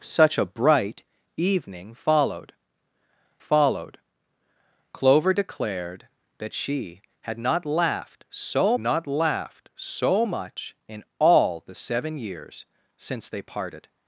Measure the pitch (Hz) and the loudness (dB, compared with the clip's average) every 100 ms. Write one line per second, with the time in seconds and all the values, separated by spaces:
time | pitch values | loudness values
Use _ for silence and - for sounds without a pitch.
0 | - - 156 - 95 - 135 143 101 - | -2 4 4 4 -2 2 4 4 0 -8
1 | _ _ _ - 180 190 101 90 98 117 | _ _ _ -4 0 0 -4 -14 -14 -4
2 | - 156 127 87 - _ _ _ _ _ | 2 2 2 -2 -12 _ _ _ _ _
3 | _ _ _ _ - 151 143 95 82 - | _ _ _ _ 2 4 4 2 -6 -16
4 | _ _ _ _ _ _ _ _ _ - | _ _ _ _ _ _ _ _ _ 2
5 | 131 143 175 180 196 - 113 95 87 92 | 6 6 4 0 -2 -4 -4 -4 -6 -10
6 | - _ _ _ 110 - - 143 95 95 | -18 _ _ _ -8 -6 -4 -4 -4 -12
7 | _ _ - 113 117 165 156 160 165 104 | _ _ -10 -4 -2 -2 0 0 0 -2
8 | - _ - - - 131 190 240 113 151 | -8 _ -16 -8 -2 2 2 2 0 -2
9 | 143 143 160 113 - _ - - - - | -2 0 0 -2 -6 _ -20 -16 -10 -2
10 | 127 196 226 123 92 - - _ - 107 | 0 2 0 -4 -6 -10 -14 _ -14 -14
11 | - _ 160 165 104 85 - 92 - 120 | -14 _ 6 6 4 -2 -10 -8 -2 -2
12 | 151 156 110 85 76 - - _ _ _ | -4 -6 -6 -8 -12 -16 -18 _ _ _
13 | - 120 - 104 - 104 92 78 _ _ | -8 -6 -6 -8 -6 -6 -6 -8 _ _